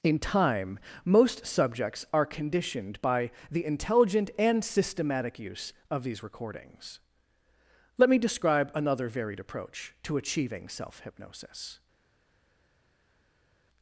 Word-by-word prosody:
In 155 -2 +4
time, 115 - +1 0.3
most 230 +4 +6
subjects 125 - -1
are 155 -1 +4
conditioned 150 - -4
by 125 -2 +1 0.2
the 170 +1 -1
intelligent 210 +7 +3
and 225 0 +3
systematic 150 - -1
use 100 -5 -10 0.2
of 140 - -3
these 120 -6 -7
recordings. - - -13 1.0
Let 255 0 +9
me 260 - +7
describe 155 - +2
another 140 -5 -1
varied 110 -3 -6
approach - - -11
to 150 - -2
achieving 135 -4 -4
self - - -11
hypnosis. - - -14
150 Hz, 110 wpm, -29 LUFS, 125-200 Hz, 1.0 s, Let